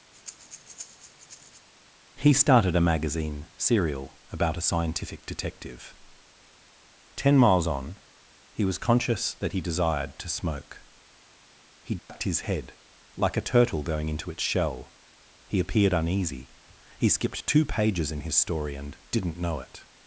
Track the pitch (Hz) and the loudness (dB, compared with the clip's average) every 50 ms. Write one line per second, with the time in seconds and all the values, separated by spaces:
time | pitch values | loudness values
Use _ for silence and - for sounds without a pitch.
0 | _ - - - - - - - - - - - - - - - - - - - | _ -20 -20 -18 -18 -18 -18 -18 -20 -20 -20 -20 -20 -20 -20 -18 -18 -20 -20 -20
1 | - - - - - - - - - - - - - _ _ _ - - _ _ | -20 -20 -20 -20 -20 -20 -20 -20 -20 -20 -20 -20 -20 _ _ _ -20 -20 _ _
2 | _ _ - - - 147 139 - - - 135 120 98 92 82 87 85 85 82 76 | _ _ -14 2 4 4 4 6 4 6 6 6 6 4 4 4 4 4 2 2
3 | 78 76 71 80 78 76 76 73 73 - - - - - 120 104 87 78 71 67 | 0 -2 -2 -2 -4 -4 -6 -8 -10 -14 -12 -6 0 2 2 2 2 0 -2 -4
4 | 69 - - - - - - 80 87 82 78 85 - - 95 82 85 80 80 - | -8 -12 -16 -20 -16 -14 -4 -2 -2 -2 -2 -2 -2 -2 0 0 0 -2 -2 -4
5 | - - - - - - 95 - - 82 - - - - - - - - - - | -8 -8 -12 -14 -12 -10 -10 -6 -6 -8 -8 -8 -14 -14 -14 -14 -18 -20 -20 -20
6 | - - - - - _ _ _ - _ - _ _ _ _ _ _ - _ _ | -20 -20 -20 -20 -20 _ _ _ -20 _ -20 _ _ _ _ _ _ -20 _ _
7 | _ - - - - 139 143 139 123 107 95 90 82 82 73 67 65 73 98 - | _ -18 -14 0 2 4 6 8 8 8 6 6 4 2 -2 -2 -4 -8 -12 -14
8 | - - _ _ - _ - _ - _ - - 104 95 92 - - - 117 123 | -18 -20 _ _ -20 _ -20 _ -20 _ -4 -2 0 0 0 -2 2 2 2 2
9 | - - 113 95 - - - - 101 98 - 95 80 90 80 87 87 82 80 71 | 2 0 -2 -2 -2 -8 -6 -4 -6 -2 -2 -2 -2 -2 0 0 0 0 0 -2
10 | 71 71 - - - 85 - - - 82 73 69 - - - - - - - - | -4 -6 -10 -12 -10 -8 -6 -4 -4 -4 -4 -4 -8 -14 -20 -20 -20 -20 -20 -20
11 | - - - - - - - _ - - - - - _ - - - - 110 90 | -20 -20 -20 -20 -20 -20 -20 _ -20 -20 -20 -20 -20 _ -20 -20 -8 -8 -8 -8
12 | _ - - - - 98 85 - - 104 95 78 67 76 - - - - - - | _ -16 -14 -6 -4 -2 -2 -2 -2 -2 -4 -4 -4 -10 -18 -20 -20 -20 -20 -20
13 | - - - - 101 92 - - - - - 123 120 - - 78 73 80 78 78 | -20 -18 -4 -2 -2 0 0 -2 -4 2 4 4 4 4 2 -4 -2 -2 -2 -2
14 | 78 78 78 78 - 90 82 - - - - 95 85 76 65 64 64 - - - | -2 -2 -4 -4 -6 -8 -8 -6 -6 -2 0 0 0 0 -2 -6 -12 -16 -20 -20
15 | - - - - - - - - - - - 92 85 - - 107 101 95 87 82 | -20 -20 -20 -20 -20 -20 -20 -20 -10 -2 -2 -2 0 2 2 4 4 4 4 2
16 | 80 82 92 101 92 - 69 65 65 - - - - - - - - - - - | 2 2 0 0 0 -2 -4 -8 -12 -14 -20 -20 -20 -20 -20 -20 -20 -20 -4 0
17 | 117 107 - - - 110 - - - - - 151 156 - - - 107 110 98 87 | 2 2 2 2 -2 -4 -4 -6 -6 2 2 2 2 4 0 0 0 0 0 0
18 | 80 71 76 73 67 80 73 - - - 85 78 76 73 71 69 71 71 71 - | -2 -2 -4 -6 -6 -2 -2 -2 0 0 -2 -2 -2 -4 -6 -6 -8 -10 -12 -14
19 | - - - 113 95 87 80 85 87 85 80 67 - - - - - _ _ _ | -12 -4 -4 -2 -2 -2 -4 -2 -4 -4 -4 -4 -8 -12 -18 -20 -20 _ _ _
20 | _ | _